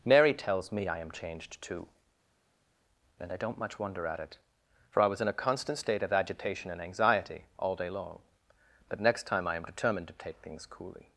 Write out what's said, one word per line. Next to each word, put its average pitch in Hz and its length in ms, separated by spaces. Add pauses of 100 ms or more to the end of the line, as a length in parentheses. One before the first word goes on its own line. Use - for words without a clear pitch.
"Mary 143 300
tells - 380
me 101 160
I 85 100
am 82 140
changed 82 500
too; 85 260 (1300)
and 90 140
I 90 40
don't 110 200
much - 220
wonder 92 280
at 80 140
it, - 160 (540)
for 104 100
I 104 60
was 98 140
in 107 80
a 101 40
constant 135 460
state 104 240
of 95 100
agitation 95 580
and 87 100
anxiety 92 680 (120)
all 95 160
day 87 140
long: 87 320 (720)
but - 100
next 113 280
time 92 200
I 85 80
am 85 80
determined 98 440
to 87 60
take - 280
things 78 240
coolly." - 400 (100)